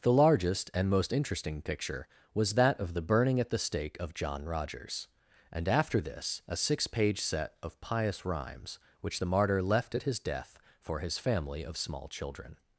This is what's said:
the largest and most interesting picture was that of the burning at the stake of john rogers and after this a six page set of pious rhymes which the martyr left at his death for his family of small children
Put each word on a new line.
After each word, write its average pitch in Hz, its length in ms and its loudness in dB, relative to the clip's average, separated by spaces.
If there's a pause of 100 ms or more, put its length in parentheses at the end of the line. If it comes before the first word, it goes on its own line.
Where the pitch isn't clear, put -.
the 123 100 6
largest 123 600 6
and 95 160 2
most 95 240 4
interesting 82 480 -2
picture 73 460 -6 (260)
was 107 220 0
that 127 240 6
of 87 160 -4
the 85 80 0
burning 123 360 4
at 120 100 0
the 110 100 0
stake - 400 -4
of 85 160 -8
john 71 300 -4
rogers - 640 -6 (440)
and 85 160 -2
after 120 340 2
this - 460 -10
a - 100 -4
six - 300 -2
page 104 340 0
set - 400 -4
of - 200 -10
pious 110 440 -2
rhymes 64 540 -6 (220)
which - 180 -6
the 92 80 -2
martyr 98 360 4
left 104 320 0
at - 100 -2
his 127 140 -2
death - 400 -6 (220)
for 78 200 -4
his 82 180 -4
family 78 460 -2
of 80 120 -8
small 67 320 -8
children - 480 -10 (240)